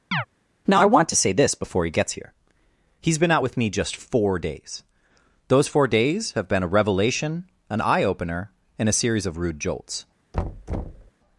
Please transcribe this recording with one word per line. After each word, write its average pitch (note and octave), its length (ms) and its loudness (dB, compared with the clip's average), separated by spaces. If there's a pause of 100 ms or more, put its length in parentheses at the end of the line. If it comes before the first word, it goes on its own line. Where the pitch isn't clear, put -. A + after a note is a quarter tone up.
(680)
Now G3 120 4
I F#3+ 60 6
want G#3+ 240 4
to - 60 -4
say - 160 2
this A#2 220 2
before F#2 300 -2
he E2+ 60 -2
gets G2 240 -2
here. - 180 -16 (680)
He's D#3+ 160 0
been E3+ 140 2
out C#3+ 120 2
with B2 160 -4
me A2+ 120 0
just F#2+ 260 -2
four G2+ 420 0
days. D#2+ 460 -10 (640)
Those C3+ 200 4
four C#3+ 200 2
days C3 460 0
have G2+ 140 -4
been F#2+ 160 0
a F2+ 40 -2
revelation, G#2+ 800 0 (240)
an G#2+ 120 -2
eye D3 220 2
opener, F2+ 480 -4 (260)
and A2+ 100 2
a G#2 60 2
series A2+ 320 0
of E2 120 -4
rude E2+ 220 -4
jolts. D2 460 -8 (1300)